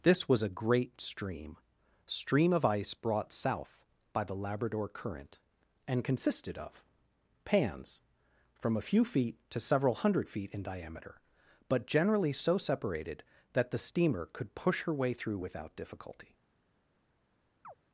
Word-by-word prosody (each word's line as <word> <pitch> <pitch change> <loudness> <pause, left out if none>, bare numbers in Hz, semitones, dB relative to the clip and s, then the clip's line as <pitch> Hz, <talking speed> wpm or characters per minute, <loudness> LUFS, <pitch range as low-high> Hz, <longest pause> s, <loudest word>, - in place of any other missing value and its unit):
This 180 +2 +7
was 130 -5 +5
a 110 - 0
great 120 +5 0
stream 80 -5 -3 0.5
stream 160 +6 +3
of 170 -4 +3
ice 105 -1 +1
brought 105 -3 -3
south - - +1 0.3
by - - -1
the 95 - -8
Labrador 105 +1 -4
current, 70 -8 -11 0.5
and 125 -1 -1
consisted 130 -2 +2
of" - - -13 0.6
pans" - - -1 0.5
from 115 -1 -1
a 105 - -4
few 225 +4 +4
feet 130 - -1
to 120 - -5
several 130 +1 +5
hundred 205 - +1
feet 100 -2 -8
in 100 - -8
diameter, 90 -4 -12 0.5
but 125 -3 0
generally 170 0 +3
so 165 +6 +2
separated 185 - -2 0.3
that - - +1
the - - -2
steamer 155 - +3
could - - -11
push 185 - 0
her 165 - -2
way 130 -4 -1
through 110 -4 -6
without 90 0 -10
difficulty. - - -14
120 Hz, 140 wpm, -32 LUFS, 100-150 Hz, 0.6 s, This